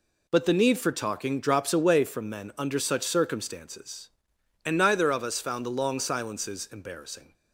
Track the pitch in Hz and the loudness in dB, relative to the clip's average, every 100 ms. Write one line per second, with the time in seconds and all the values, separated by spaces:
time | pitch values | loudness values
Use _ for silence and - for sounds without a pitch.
0 | _ _ _ 170 170 175 240 240 - - | _ _ _ 2 4 6 6 6 0 0
1 | 110 101 135 135 143 139 - 165 170 165 | -4 -2 -4 -2 2 2 4 2 6 4
2 | 131 - 107 107 101 - 143 139 - 131 | 2 -4 -6 -8 -10 -6 -4 -2 0 -2
3 | - 175 160 117 - 90 80 - - - | 0 2 2 -2 -6 -10 -12 -16 -14 -16
4 | - _ _ _ _ _ 156 160 196 202 | -18 _ _ _ _ _ -4 2 4 4
5 | 156 131 117 - 135 123 123 123 135 131 | 2 2 -2 -4 -4 -4 -4 0 0 -2
6 | - 127 113 104 - 98 - 107 92 82 | -2 -4 -4 -6 -8 -8 -10 -12 -12 -12
7 | 71 - - _ _ | -14 -16 -18 _ _